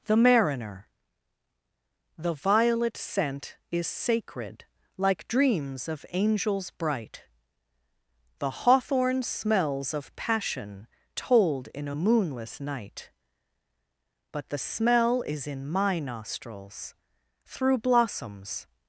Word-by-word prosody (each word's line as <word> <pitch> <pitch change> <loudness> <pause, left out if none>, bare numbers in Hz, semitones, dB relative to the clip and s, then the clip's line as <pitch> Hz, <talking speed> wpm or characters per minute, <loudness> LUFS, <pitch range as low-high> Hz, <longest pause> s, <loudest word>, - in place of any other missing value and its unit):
THE 215 0 +3
MARINER 140 - +4 1.3
The 170 +1 -2
violet 230 +8 +3
scent 140 -8 -3
is 170 0 -1
sacred 230 +4 -3 0.3
Like 195 -1 +1
dreams 175 - +1
of 160 -3 -6
angels 200 0 0
bright; 145 -9 -5 1.1
The 135 - -4
hawthorn 255 0 +4
smells 160 - 0
of 150 -2 -6
passion 105 - -3 0.3
Told 175 - +3
in 145 +1 -6
a 140 - -5
moonless 155 - 0
night. 140 -8 -8 1.2
But 150 - -6
the 145 - -4
smell 235 - +2
is 150 -2 -5
in 140 -1 -7
my 190 +1 +1
nostrils, 115 -5 -8 0.5
Through 260 -1 +1
blossoms 210 - 0
170 Hz, 100 wpm, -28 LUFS, 140-230 Hz, 1.3 s, MARINER